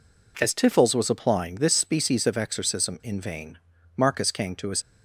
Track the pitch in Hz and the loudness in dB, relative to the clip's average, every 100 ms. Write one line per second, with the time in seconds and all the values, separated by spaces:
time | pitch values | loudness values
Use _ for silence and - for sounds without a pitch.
0 | _ _ _ - 117 - 254 185 120 123 | _ _ _ -2 -2 4 4 6 4 4
1 | 110 110 - 101 85 92 160 - - 156 | 0 0 2 0 -2 -2 0 0 0 -2
2 | - 123 127 110 107 - 95 101 - 90 | 0 0 0 -2 -4 -4 -4 -2 -4 -6
3 | 120 98 92 80 78 82 _ _ - - | -8 -6 -6 -8 -12 -18 _ _ -12 2
4 | 135 - 123 - 95 90 101 95 - _ | 2 2 -4 -2 -6 -6 -6 -6 -8 _